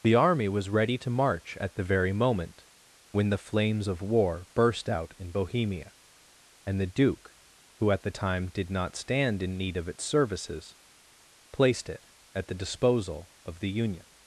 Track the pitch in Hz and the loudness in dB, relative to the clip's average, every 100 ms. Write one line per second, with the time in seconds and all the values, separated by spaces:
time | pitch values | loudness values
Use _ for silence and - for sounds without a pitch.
0 | 113 117 160 165 101 101 95 107 110 123 | 6 6 6 4 2 0 0 2 2 0
1 | - 120 139 90 - - 98 - 92 95 | -2 0 2 0 -6 -8 -6 -4 2 2
2 | 92 101 127 104 82 - - - - - | 2 2 2 2 -4 -12 -20 -20 -20 -20
3 | - 101 104 101 - 107 107 107 101 87 | -4 0 2 0 0 0 2 0 -2 -4
4 | 95 117 95 85 92 - 117 - - 85 | 0 2 2 0 -4 2 2 2 -4 -4
5 | 82 - 90 95 87 120 107 90 - _ | -6 -12 -6 -4 -2 -2 -2 -4 -10 _
6 | _ _ _ _ _ _ - 98 95 - | _ _ _ _ _ _ -4 -2 -2 2
7 | 135 - - - _ _ _ _ 107 98 | 2 2 -10 -20 _ _ _ _ 2 2
8 | 101 - 98 92 92 - 90 95 90 - | -2 -4 -2 -2 -4 -6 -4 -2 -4 -6
9 | - 131 135 98 92 92 95 90 87 - | -4 0 0 -2 -4 -4 -4 -4 -8 -10
10 | - 151 127 92 - 82 - - - - | -2 0 0 -4 -8 -12 -12 -20 -20 -20
11 | - _ - - _ - 131 120 - - | -20 _ -20 -20 _ 2 2 2 -6 -14
12 | - _ - 98 90 90 92 - 123 123 | -16 _ -10 -10 -6 -8 -8 0 2 2
13 | 95 78 82 _ - 82 101 101 113 85 | -2 -10 -14 _ -16 -6 -4 -2 -2 -4
14 | - _ | -14 _